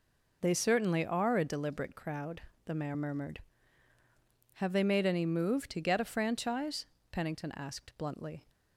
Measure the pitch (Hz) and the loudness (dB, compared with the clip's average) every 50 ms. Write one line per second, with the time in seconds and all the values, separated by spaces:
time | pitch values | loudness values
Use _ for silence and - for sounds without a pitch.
0 | _ _ _ _ _ _ _ _ - 175 175 - - 220 226 240 220 185 170 165 | _ _ _ _ _ _ _ _ 2 2 2 4 4 4 4 4 4 4 2 2
1 | 160 - 175 175 196 233 247 202 156 147 156 147 147 151 147 - - - - - | 2 2 0 2 2 2 4 2 2 0 -2 -2 -2 -2 -2 -4 -6 -6 -8 -10
2 | - 160 151 147 143 160 170 - - - _ _ _ - 160 156 147 143 143 147 | -8 -6 -6 -4 -6 -6 -8 -10 -14 -20 _ _ _ -6 -4 -2 -2 -2 -2 -2
3 | 147 147 143 143 143 151 156 - - - _ _ _ _ _ _ _ _ _ _ | -4 -2 -4 -4 -6 -6 -10 -12 -16 -18 _ _ _ _ _ _ _ _ _ _
4 | _ _ _ _ _ _ _ _ _ _ _ - 190 185 185 196 196 202 196 196 | _ _ _ _ _ _ _ _ _ _ _ -2 -2 2 4 4 4 6 4 6
5 | 190 190 180 175 170 165 165 170 170 185 247 277 - - - 170 160 175 180 214 | 6 4 4 4 2 2 2 2 2 2 2 0 -2 -4 -8 -2 2 2 2 2
6 | 233 - - 226 214 220 240 - - 240 233 254 294 311 285 - - _ _ _ | 0 -2 -2 0 0 0 0 -2 -2 -2 -2 -2 -2 -4 -6 -6 -10 _ _ _
7 | _ _ - 185 165 160 156 - - 151 - - 143 139 - - _ - _ - | _ _ -4 -2 -2 -2 -2 -4 -6 -8 -6 -8 -8 -8 -10 -12 _ -16 _ -6
8 | 156 147 - - - 156 156 151 _ _ _ _ _ _ _ | -6 -6 -6 -6 -10 -10 -10 -12 _ _ _ _ _ _ _